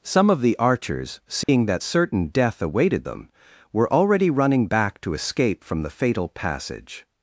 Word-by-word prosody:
Some 195 +2 +4
of 170 - +1
the 120 -2 +2
archers, 115 - -1
seeing 125 -6 +1
that 95 -4 -2
certain 120 - 0
death 120 - 0
awaited 80 -2 0
them, - - -12 0.4
were 115 +2 +1
already 195 0 +4
running 135 -5 +2
back 110 -2 -1
to - - -5
escape - - -1
from 80 -1 -5
the 75 - -7
fatal 95 +1 -2
passage. - - -8
120 Hz, 165 wpm, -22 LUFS, 95-140 Hz, 0.4 s, Some